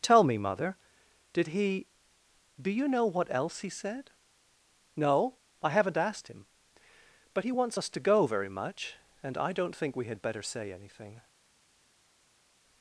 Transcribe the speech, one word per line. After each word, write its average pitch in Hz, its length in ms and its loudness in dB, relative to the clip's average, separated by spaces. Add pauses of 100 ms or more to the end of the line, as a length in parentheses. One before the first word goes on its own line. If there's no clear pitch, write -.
Tell 233 220 10
me, 123 140 4
mother, 101 400 -2 (560)
did 170 140 0
he, 190 400 -2 (720)
do 139 120 -4
you 254 160 0
know 247 180 2
what 180 240 0
else 143 320 -2
he 202 80 -8
said?"" 233 400 -10 (880)
No, 151 380 2 (260)
I 156 80 0
haven't 185 260 2
asked 190 340 -2
him. - 180 -18 (880)
But 190 100 -2
he 247 80 -2
wants 247 300 0
us 180 140 -4
to 143 100 -8
go 196 260 6
very 98 220 0
much, 98 460 -8 (280)
and 135 140 -6
I 170 160 -2
don't 180 200 -2
think 143 220 -6
we 127 80 -4
had 107 180 -8
better 110 200 -4
say 104 320 -8
anything." 101 480 -18 (1600)